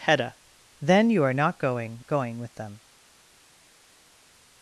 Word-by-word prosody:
Hedda. - - +2 0.5
Then 195 +9 +5
you 190 -9 +3
are 130 -1 +2
not 155 +6 0
going 120 -3 -5
going 125 -6 -3
with 120 -1 -13
them 105 -1 -14
130 Hz, 115 wpm, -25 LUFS, 115-155 Hz, 0.5 s, Then